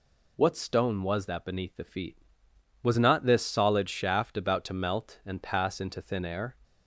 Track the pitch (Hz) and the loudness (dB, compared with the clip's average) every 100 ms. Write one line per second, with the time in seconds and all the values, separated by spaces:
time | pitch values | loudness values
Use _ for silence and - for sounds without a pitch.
0 | _ _ _ - 160 - - 117 120 101 | _ _ _ 2 2 2 0 2 2 0
1 | 92 104 92 87 - 92 90 - 92 - | 0 -2 -2 -8 -6 -6 -8 -10 -10 -8
2 | 87 - _ _ _ _ _ _ 120 117 | -10 -12 _ _ _ _ _ _ 2 4
3 | 120 156 123 120 - - 104 104 98 - | 4 4 4 4 2 2 4 4 0 -4
4 | 98 95 117 107 92 92 - 92 90 101 | -2 0 -2 -4 -2 -2 -2 -4 -2 -4
5 | - - 98 92 - 95 95 - 95 92 | -6 -18 -10 -10 -4 -2 -2 -4 -8 -8
6 | - 95 87 85 120 - _ _ | -8 -6 -4 -6 -8 -12 _ _